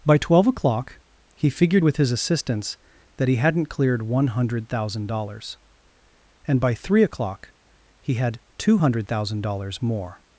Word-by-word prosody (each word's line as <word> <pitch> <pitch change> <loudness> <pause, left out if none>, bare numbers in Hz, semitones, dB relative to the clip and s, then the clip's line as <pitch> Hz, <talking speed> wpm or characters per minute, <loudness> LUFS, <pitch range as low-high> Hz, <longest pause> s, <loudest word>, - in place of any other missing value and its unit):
By 150 -1 +7
twelve 170 +6 +5
o'clock 130 - 0 0.4
he 150 - +1
figured 175 +6 +3
with 150 -2 +3
his 140 -5 +2
assistants 120 -5 -2 0.4
that 130 -1 0
he 130 - +4
hadn't 160 +5 +2
cleared 125 -6 0
one 130 +5 +1
hundred 120 -1 -3
thousand 110 -3 -4
dollars; 110 -1 -7 0.9
and 130 -3 +2
by 125 -2 +2
three 205 - +3
o'clock 115 - -3 0.5
he 135 - -2
had 120 -1 -2 0.2
two 215 0 +4
hundred 120 - +1
thousand 105 -1 -3
dollars 100 -2 -6
more. 105 -7 -5
125 Hz, 155 wpm, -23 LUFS, 110-150 Hz, 0.9 s, By